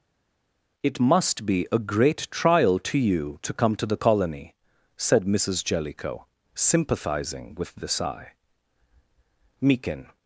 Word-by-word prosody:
"It 140 Hz, 0 st, -1 dB
must 125 Hz, -, +3 dB
be 95 Hz, -4 st, 0 dB
a 115 Hz, -, +2 dB
great 115 Hz, +8 st, +1 dB
trial 165 Hz, -, +4 dB
to 145 Hz, -, -1 dB
you 85 Hz, -, -1 dB
to -, -, -4 dB
come 115 Hz, -2 st, +1 dB
to 120 Hz, -, -3 dB
the 105 Hz, -1 st, -1 dB
colony," 90 Hz, -11 st, 0 dB, 0.4 s
said 95 Hz, -, +2 dB
Missus 100 Hz, -3 st, +1 dB
Jellicoe, 75 Hz, -4 st, -5 dB, 0.3 s
sympathizing 110 Hz, -, 0 dB
with -, -, -8 dB
the -, -, -11 dB
sigh. -, -, -3 dB, 1.3 s
Meekin 130 Hz, -, 0 dB
105 Hz, 125 wpm, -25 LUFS, 90-130 Hz, 1.3 s, trial